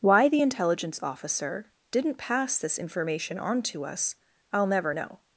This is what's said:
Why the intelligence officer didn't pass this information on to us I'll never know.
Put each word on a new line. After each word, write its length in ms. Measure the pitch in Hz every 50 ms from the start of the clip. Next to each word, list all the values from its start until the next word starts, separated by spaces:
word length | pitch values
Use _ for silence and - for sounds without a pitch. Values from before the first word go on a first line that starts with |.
Why 280 | - 196 196 208 262 294
the 120 | 302 294
intelligence 640 | 294 269 254 - 180 170 170 170 - 165 156 -
officer 720 | - 143 131 - - 151 - - 147 139 - 208 214 _ _ _ _ _
didn't 240 | - 247 269 311 269
pass 420 | - - - 240 262 269 254 - -
this 200 | - 156 - -
information 600 | - 165 - 180 160 160 156 160 - - 170 185
on 240 | - 185 233 254 226
to 200 | - - 151 139
us 320 | 143 - - - - - _ _ _ _ _ _ _
I'll 160 | - 202 202
never 280 | 190 196 190 170 156
know. 280 | 147 160 - - - _ _ _ _